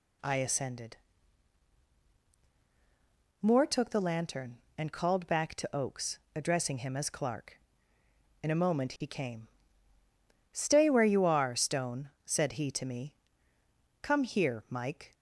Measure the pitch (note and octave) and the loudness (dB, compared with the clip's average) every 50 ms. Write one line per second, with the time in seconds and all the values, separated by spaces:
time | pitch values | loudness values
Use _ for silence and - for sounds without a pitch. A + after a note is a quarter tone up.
0 | _ _ _ _ - C#3+ C#3 C3+ C3 B2 - - C#3 C3 B2 A#2+ A#2 A2+ - _ | _ _ _ _ -4 -2 -2 -2 0 -2 -2 -2 -4 -6 -8 -10 -12 -14 -16 _
1 | _ _ _ _ _ _ _ _ _ _ _ _ _ _ _ _ _ _ _ _ | _ _ _ _ _ _ _ _ _ _ _ _ _ _ _ _ _ _ _ _
2 | _ _ _ _ _ _ _ _ _ _ _ _ _ _ _ _ _ _ _ _ | _ _ _ _ _ _ _ _ _ _ _ _ _ _ _ _ _ _ _ _
3 | _ _ _ _ _ _ _ _ - G#3 A#3 B3+ D4 - - B3+ A#3 - - G#3+ | _ _ _ _ _ _ _ _ 2 4 6 6 4 4 2 -2 0 0 0 -2
4 | F#3+ F3 E3 E3 E3+ - - C3+ C3 A#2+ A#2 - _ _ _ - D#3 D3+ - - | 0 0 0 -2 -4 -4 -6 -10 -10 -10 -14 -18 _ _ _ -6 -6 -6 -4 -2
5 | F3 F3 F#3+ F#3+ F3 - E3+ D#3 D#3+ - - - - - - C#3+ C3+ A2 - - | 0 0 0 0 0 0 0 0 0 -2 -6 -8 -8 -4 -4 -4 -4 -4 -6 -8
6 | - - - - _ _ _ D#3 C#3+ - E3+ E3+ - - C#3+ B2 A#2 C3+ C3 C#3 | -8 -8 -8 -10 _ _ _ -4 0 0 0 2 0 -2 -4 -4 -6 -6 -4 -4
7 | D#3 - - - D3 B2+ A2+ - _ - - _ _ _ _ _ _ _ _ _ | -6 -6 -6 -4 -4 -4 -4 -6 _ -18 -20 _ _ _ _ _ _ _ _ _
8 | _ _ _ _ _ _ _ _ - D3+ D#3 E3 F3 F3+ E3 C#3+ C3 B2+ - - | _ _ _ _ _ _ _ _ -4 -2 0 2 2 2 2 0 -2 -4 -4 -8
9 | D3+ C#3+ - - C#3 B2 A#2 A2 A2 - _ _ _ _ _ _ _ _ _ _ | -10 -8 -6 -6 -6 -6 -8 -12 -16 -20 _ _ _ _ _ _ _ _ _ _
10 | _ _ _ _ _ _ _ _ _ _ _ - - - C#4+ D4 D#4 D#4 C4+ A#3+ | _ _ _ _ _ _ _ _ _ _ _ -8 0 6 6 8 8 8 6 6
11 | A3 G#3+ G3+ G3 F#3 E3+ D#3 D3 C3+ B2+ A#2+ - - - - C#3 B2+ B2 A#2+ C3 | 6 6 6 6 6 6 4 4 2 0 0 -2 -2 0 0 -2 -2 -2 -6 -8
12 | C#3+ C#3 _ _ _ - - - D#3 B2+ - C#3+ D3+ C3+ - - C3 C3 B2 A#2+ | -10 -12 _ _ _ -4 0 0 0 0 0 -4 -4 -4 -4 -6 -6 -6 -6 -8
13 | C3 D3 _ _ _ _ _ _ _ _ _ _ _ _ _ _ _ _ _ _ | -10 -12 _ _ _ _ _ _ _ _ _ _ _ _ _ _ _ _ _ _
14 | - - C#4+ D4 C4 A3 - G#3+ F3 C3+ A#2 A2 - _ C3 B2 A#2+ C3 - _ | -2 0 2 2 2 0 2 2 2 2 0 -4 -8 _ -6 -4 -4 -6 -6 _
15 | - - _ _ | -16 -20 _ _